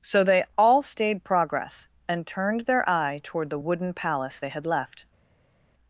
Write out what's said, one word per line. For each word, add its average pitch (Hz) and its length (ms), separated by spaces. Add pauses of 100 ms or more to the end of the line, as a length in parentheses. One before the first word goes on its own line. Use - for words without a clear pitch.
So 202 220
they 185 200 (140)
all 233 240
stayed 214 440
progress 160 640 (180)
and 170 200
turned 208 340
their 254 280
eye 147 340
toward 156 280
the 147 80
wooden 175 380
palace 139 460
they 139 120
had 147 160
left. 151 400 (840)